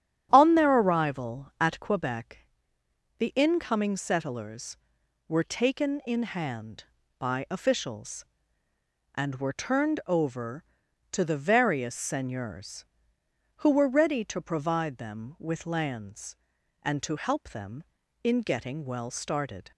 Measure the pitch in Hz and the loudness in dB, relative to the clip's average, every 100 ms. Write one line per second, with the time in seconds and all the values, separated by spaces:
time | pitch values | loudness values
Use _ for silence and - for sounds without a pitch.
0 | _ _ _ 262 320 330 302 262 190 170 | _ _ _ 8 10 8 6 6 4 2
1 | 151 135 120 123 139 _ 165 - - 202 | 0 -2 -8 -8 -14 _ 0 0 -2 -2
2 | 143 117 - - _ _ _ _ _ _ | 0 -4 -8 -20 _ _ _ _ _ _
3 | _ _ 233 - 302 339 - 214 208 190 | _ _ -2 2 4 2 0 0 0 -2
4 | - 175 156 120 107 110 - - _ _ | 0 -2 0 -8 -8 -12 -14 -16 _ _
5 | _ _ _ 160 165 - 247 - 285 285 | _ _ _ 0 0 0 0 2 -2 -2
6 | - 240 226 190 151 117 107 104 - _ | -2 -4 -2 -4 -4 -6 -10 -16 -20 _
7 | _ _ 127 127 - 185 262 247 143 104 | _ _ -2 -2 -4 -2 0 0 -4 -10
8 | - - - _ _ _ _ _ _ _ | -12 -14 -18 _ _ _ _ _ _ _
9 | _ - 139 131 135 - - 269 302 302 | _ -6 -4 -4 -4 -6 -2 0 2 -2
10 | - 175 147 123 117 139 _ _ _ _ | 0 0 0 -4 -10 -10 _ _ _ _
11 | _ - 160 147 147 226 240 143 120 - | _ -4 -2 -2 4 4 4 2 -2 -6
12 | - 143 131 127 117 87 - - _ _ | -6 -4 -4 -4 -6 -10 -14 -18 _ _
13 | _ _ _ _ _ _ 302 285 285 269 | _ _ _ _ _ _ 2 4 4 4
14 | 320 277 214 180 - 160 156 165 160 123 | 4 0 -2 -6 -4 -2 0 0 -2 -6
15 | 113 107 113 165 160 165 170 165 151 120 | -10 -10 -12 -10 -6 -6 -2 -2 -2 -4
16 | 101 104 - - _ _ _ _ - 147 | -10 -14 -18 -18 _ _ _ _ -4 -4
17 | - 151 - 294 - 110 98 123 - _ | -4 -4 -2 -2 -2 -10 -10 -12 -16 _
18 | _ _ 240 240 214 127 123 151 135 123 | _ _ -2 0 0 -4 -4 -8 -6 -6
19 | 120 - - 147 143 98 - | -6 -8 -4 -4 -4 -10 -14